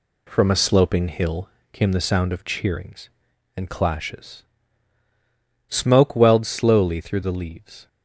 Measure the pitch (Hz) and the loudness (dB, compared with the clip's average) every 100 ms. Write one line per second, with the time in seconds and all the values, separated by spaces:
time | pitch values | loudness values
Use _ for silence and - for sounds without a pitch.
0 | _ _ _ - 98 95 - 98 90 90 | _ _ _ 0 2 2 2 2 2 0
1 | 87 - 85 82 98 _ _ - 101 92 | -4 -4 -6 -6 -10 _ _ -4 -2 -2
2 | - 95 90 87 - - 104 87 95 - | -2 -2 -2 -6 -8 -6 -4 -4 -10 -20
3 | - _ _ _ _ - 95 - 87 78 | -20 _ _ _ _ -12 -10 -2 -2 -2
4 | - - - - _ _ _ _ _ _ | -10 -14 -20 -20 _ _ _ _ _ _
5 | _ _ _ _ _ _ _ - 127 127 | _ _ _ _ _ _ _ -6 4 4
6 | 139 113 117 113 113 - 117 110 90 82 | 4 4 4 4 0 -2 2 4 2 -4
7 | - 101 98 90 85 80 _ - _ _ | -6 -6 -4 -6 -8 -12 _ -20 _ _